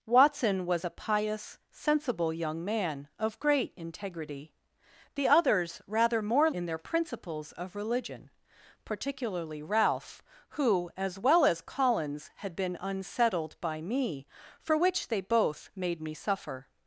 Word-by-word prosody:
Watson 240 Hz, -7 st, +5 dB
was 175 Hz, -1 st, 0 dB
a 175 Hz, -, -2 dB
pious, 215 Hz, +1 st, -2 dB
sensible 255 Hz, -, 0 dB
young 165 Hz, 0 st, -3 dB
man, 170 Hz, -9 st, -2 dB
of 220 Hz, 0 st, -1 dB
great 290 Hz, -3 st, +2 dB
integrity; 165 Hz, -4 st, -8 dB, 0.6 s
the 280 Hz, -1 st, +2 dB
others 205 Hz, -, +4 dB
rather 225 Hz, +2 st, +3 dB
more 275 Hz, +10 st, +4 dB
in 175 Hz, 0 st, -4 dB
their 160 Hz, -1 st, -3 dB
principles 165 Hz, -, -3 dB
of 180 Hz, +2 st, -9 dB
religion, 230 Hz, +5 st, -4 dB, 0.5 s
particularly 185 Hz, -, -4 dB
Ralph, 210 Hz, +8 st, +1 dB, 0.3 s
who, 195 Hz, -, +1 dB
as 195 Hz, 0 st, -3 dB
well 300 Hz, -, +6 dB
as 170 Hz, -1 st, +4 dB
Collins, 160 Hz, -, 0 dB
had 195 Hz, -4 st, -7 dB
been 180 Hz, -2 st, -2 dB
unsettled 190 Hz, -3 st, -1 dB
by 155 Hz, -2 st, -3 dB
me, 180 Hz, -, -2 dB, 0.3 s
for 310 Hz, -1 st, +2 dB
which 365 Hz, +3 st, +2 dB
they 220 Hz, -5 st, 0 dB
both 215 Hz, -6 st, +1 dB
made 175 Hz, -4 st, -3 dB
me 155 Hz, 0 st, -5 dB
suffer. 155 Hz, -9 st, -4 dB
195 Hz, 135 wpm, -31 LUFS, 165-240 Hz, 0.6 s, well